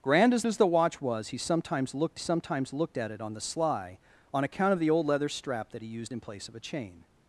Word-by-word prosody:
Grand 225 - +7
as 235 -2 +2
as 225 -2 0
the 220 - +8
watch 170 -3 +3
was, 115 -5 -3
he 125 - -7
sometimes 135 -3 -1
looked 160 +3 -2
sometimes 160 -6 -2
looked 155 -1 -2
at 110 -3 -3
it 110 +1 -11
on 110 0 -7
the 110 - -11
sly 105 - -2 0.4
on 135 0 +2
account 195 +7 +3
of - - -1
the 160 -2 +2
old 160 0 +4
leather 145 0 +2
strap 125 -6 -5
that 120 - -11
he 110 - -12
used 115 +2 -9
in 120 - -6
place 105 -2 -11
of 115 - -19
a - - -12
chain. 100 - -9
135 Hz, 255 wpm, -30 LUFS, 115-165 Hz, 0.4 s, the